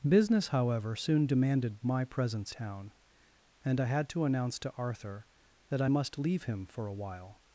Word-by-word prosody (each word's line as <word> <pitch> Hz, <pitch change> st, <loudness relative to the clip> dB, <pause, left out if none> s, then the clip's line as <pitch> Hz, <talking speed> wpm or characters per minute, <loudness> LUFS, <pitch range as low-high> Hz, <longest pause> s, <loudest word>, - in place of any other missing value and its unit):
Business 210 Hz, +2 st, +6 dB
however 120 Hz, -4 st, +1 dB
soon 150 Hz, +5 st, +3 dB
demanded 130 Hz, -4 st, +2 dB
my 130 Hz, +1 st, +1 dB
presence 115 Hz, -5 st, -3 dB
town; 100 Hz, -3 st, -9 dB, 0.7 s
and 130 Hz, 0 st, +2 dB
I 130 Hz, -, +1 dB
had 145 Hz, +3 st, 0 dB
to 165 Hz, -3 st, 0 dB
announce 125 Hz, -3 st, 0 dB
to 135 Hz, -, -6 dB
Arthur 110 Hz, -4 st, -7 dB, 0.4 s
that 135 Hz, -1 st, +1 dB
I 135 Hz, -, +2 dB
must 140 Hz, 0 st, +1 dB
leave 165 Hz, +3 st, 0 dB
him 100 Hz, -6 st, -5 dB
for 115 Hz, 0 st, -7 dB
a 100 Hz, -, -7 dB
while. 95 Hz, 0 st, -11 dB
125 Hz, 175 wpm, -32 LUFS, 110-140 Hz, 0.7 s, Business